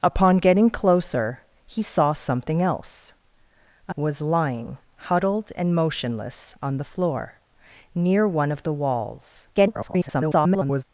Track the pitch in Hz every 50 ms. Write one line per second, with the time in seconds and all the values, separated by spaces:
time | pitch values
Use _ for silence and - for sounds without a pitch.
0 | - 175 - - 190 185 185 185 - 185 185 196 220 233 - - - 190 175 180
1 | 175 - - 127 110 110 131 - _ _ _ _ _ - - 226 208 - - 180
2 | 151 147 151 - - - 127 127 - - 160 165 180 185 135 - - - - -
3 | - - _ _ _ _ _ _ _ _ _ _ _ _ _ _ _ - - -
4 | 147 151 147 - 151 151 165 170 160 139 123 117 117 120 135 - _ _ _ _
5 | - - 175 180 190 196 196 214 214 - - - 175 175 175 170 160 160 - -
6 | - 120 117 107 107 120 - - - - - _ - 139 139 135 139 - - -
7 | 180 170 139 117 113 - - _ _ _ _ _ _ - - - _ _ _ 175
8 | 175 180 190 208 214 208 170 151 147 147 151 143 _ 165 151 143 147 139 127 117
9 | 107 104 110 - - - - - - _ _ 202 196 196 - - - - - 180
10 | 175 - - 139 156 156 151 165 151 175 190 196 180 139 139 139 131 _